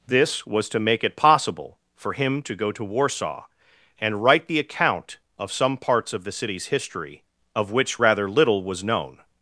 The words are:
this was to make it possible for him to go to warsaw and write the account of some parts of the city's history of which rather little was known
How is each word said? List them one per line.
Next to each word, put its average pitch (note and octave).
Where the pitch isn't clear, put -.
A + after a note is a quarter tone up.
this B2+
was G#2+
to A#2
make A2
it G#2+
possible A2
for G2+
him C3+
to A2
go G#2
to A2
warsaw G#2
and G#2+
write C#3+
the D#3
account C#3
of G2+
some C3+
parts B2
of F#2+
the G2
city's G2
history E2
of G#2
which B2+
rather G#2
little G#2+
was F#2
known E2+